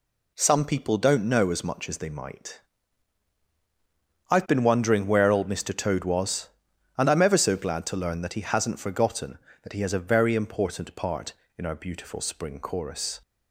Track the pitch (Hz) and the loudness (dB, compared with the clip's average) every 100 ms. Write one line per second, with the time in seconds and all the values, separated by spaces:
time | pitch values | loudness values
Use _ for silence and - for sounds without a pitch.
0 | _ _ _ - - 147 147 143 - 107 | _ _ _ -2 2 2 2 -2 0 2
1 | 131 143 101 123 92 85 87 - - 85 | 4 2 2 2 2 0 -4 -8 -8 -8
2 | 80 73 65 - - - _ _ _ _ | -8 -8 -10 -14 -18 -20 _ _ _ _
3 | _ _ _ _ _ _ _ _ _ _ | _ _ _ _ _ _ _ _ _ _
4 | _ _ _ 185 185 135 117 117 110 107 | _ _ _ 0 4 4 6 4 4 2
5 | 98 104 101 104 95 95 - 95 104 95 | 4 4 6 4 0 -4 -4 -4 0 0
6 | 90 90 98 - - _ _ _ _ - | 0 -2 -2 -6 -10 _ _ _ _ 0
7 | 139 151 190 196 - 95 92 82 - 95 | 2 4 4 4 2 0 -2 -4 -4 -4
8 | 87 85 87 - - 110 117 - 101 90 | -4 -4 -6 -6 -2 0 0 -4 -6 0
9 | 113 - 71 65 _ - - 101 98 98 | 0 0 -10 -14 _ -20 -10 -4 -2 -2
10 | 87 113 117 113 104 - 92 - 87 - | 2 4 4 2 -2 -2 -2 -2 -10 -6
11 | 92 82 - - _ - 85 78 90 82 | -6 -4 -8 -16 _ -8 -6 -6 -8 -10
12 | - - - - 78 69 - 92 73 - | -10 -8 -8 -8 -10 -8 -6 -6 -6 -8
13 | - - _ _ _ | -8 -10 _ _ _